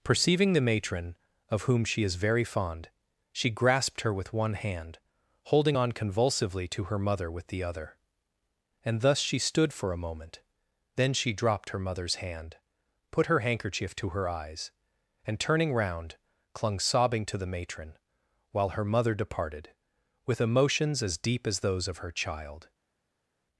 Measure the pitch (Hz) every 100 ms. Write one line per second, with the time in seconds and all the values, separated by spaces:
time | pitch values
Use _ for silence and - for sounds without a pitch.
0 | - 120 - 175 196 170 120 107 - 90
1 | 87 - _ _ _ 107 - 120 110 -
2 | 101 87 104 117 117 110 90 82 76 _
3 | _ _ _ - 127 107 123 131 - -
4 | 113 98 92 110 110 101 107 87 82 -
5 | _ _ _ _ - 147 151 135 123 -
6 | 107 95 131 - 104 92 90 - 95 104
7 | 101 101 85 85 - 92 87 82 76 _
8 | _ _ _ _ _ _ _ _ 113 113
9 | 135 143 - 123 - - 156 - 98 87
10 | 85 80 80 - _ _ _ _ _ -
11 | 131 135 123 101 117 101 - 101 95 90
12 | 87 - 92 82 82 - _ _ _ _
13 | _ - 160 160 117 117 104 - 95 -
14 | 101 95 90 85 78 80 - _ _ _
15 | _ _ - 110 - 160 160 120 98 85
16 | 82 - _ _ _ - 110 98 - 127
17 | 123 113 101 101 92 90 87 - 78 -
18 | _ _ _ _ _ 104 98 110 104 113
19 | 117 107 107 - 80 76 78 _ _ _
20 | _ _ - 117 117 123 139 - 151 143
21 | 104 85 117 120 110 101 104 92 90 85
22 | 90 - - 78 76 76 - _ _ _
23 | _ _ _ _ _